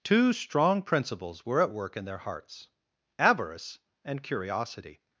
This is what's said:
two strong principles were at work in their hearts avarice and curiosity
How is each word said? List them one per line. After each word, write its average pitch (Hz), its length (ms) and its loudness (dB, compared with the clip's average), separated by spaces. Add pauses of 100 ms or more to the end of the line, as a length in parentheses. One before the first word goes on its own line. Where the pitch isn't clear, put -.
two 240 300 6
strong 185 480 2
principles 95 640 -2
were 127 160 2
at 156 100 2
work 101 240 -6
in 101 100 -8
their 95 140 -8
hearts - 500 -12 (500)
avarice 123 600 2 (240)
and 139 200 -6
curiosity 98 760 -6 (200)